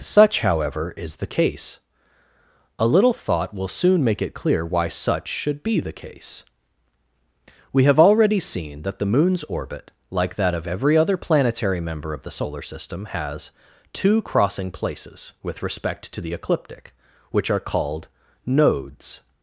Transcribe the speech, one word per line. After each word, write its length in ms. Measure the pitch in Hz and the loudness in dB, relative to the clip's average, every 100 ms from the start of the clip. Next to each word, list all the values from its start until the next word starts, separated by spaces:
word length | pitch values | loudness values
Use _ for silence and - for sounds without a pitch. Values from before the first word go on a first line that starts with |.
Such, 380 | - - 208 - | 4 6 6 4
however, 560 | 104 82 76 78 85 - | 2 2 0 -4 -6 -6
is 200 | 80 - | -8 -6
the 160 | - | -4
case. 460 | - 156 - - - _ _ _ _ _ _ _ _ _ - | 0 0 -2 -6 -6 _ _ _ _ _ _ _ _ _ 0
A 80 | 117 | 4
little 260 | 156 247 | 4 4
thought 400 | - - 85 85 | 0 -2 -2 -2
will 140 | 98 95 | -4 -2
soon 360 | - 180 185 | 2 4 4
make 160 | 123 104 | 2 0
it 140 | 90 | -4
clear 320 | - 165 92 | -4 0 0
why 240 | 82 85 85 | 0 0 0
such 400 | - - 82 - | 0 0 -2 -4
should 340 | - 147 147 | -4 -4 -4
be 160 | 226 214 | -2 -2
the 140 | 87 | -2
case. 500 | - - - - - - _ _ _ _ _ _ _ _ _ - _ _ | -10 -14 -12 -10 -10 -14 _ _ _ _ _ _ _ _ _ -20 _ _
We 100 | 135 | 4
have 160 | 139 139 | 4 8
already 400 | 180 214 214 208 | 6 6 4 4
seen 420 | - 92 76 73 | 2 0 -4 -6
that 140 | 95 - | -6 -2
the 140 | 101 | 2
Moon's 320 | 120 180 180 | 4 2 0
orbit, 480 | - 82 65 73 - _ _ | -2 -6 -6 -10 -14 _ _
like 260 | 92 92 - | -2 -2 0
that 180 | 95 | 0
of 120 | 85 82 | 0 -4
every 300 | 95 139 156 | -2 2 2
other 220 | 165 185 | 2 -2
planetary 640 | - 151 127 - 104 90 | 2 2 2 0 -2 -2
member 320 | 82 80 78 | -4 -6 -6
of 80 | 76 | -8
the 80 | - | -8
Solar 320 | - 76 71 | -6 -4 -6
System, 440 | - 82 - 90 | -8 -8 -8 -8
has 460 | 104 87 73 73 - _ _ _ _ | -6 -6 -6 -6 -10 _ _ _ _
two 300 | - 190 220 | 0 2 2
crossing 500 | - 123 98 - 92 | 2 2 2 0 -4
places 600 | - 98 76 - - - _ | -4 -6 -4 -10 -10 -10 _
with 200 | 90 - | -8 -6
respect 480 | 95 - 95 85 - | -4 -4 -4 -6 -10
to 80 | - | -8
the 120 | 82 | -6
ecliptic 600 | 85 - 170 - - - _ _ _ _ | -6 -2 -2 -2 -20 -20 _ _ _ _
which 200 | 107 - | -2 0
are 80 | 101 | -2
called 480 | - 90 73 78 - _ _ _ - | 0 -2 -2 -6 -10 _ _ _ 0
"Nodes." 760 | 135 147 73 64 62 - - _ _ | 4 4 2 -4 -12 -12 -12 _ _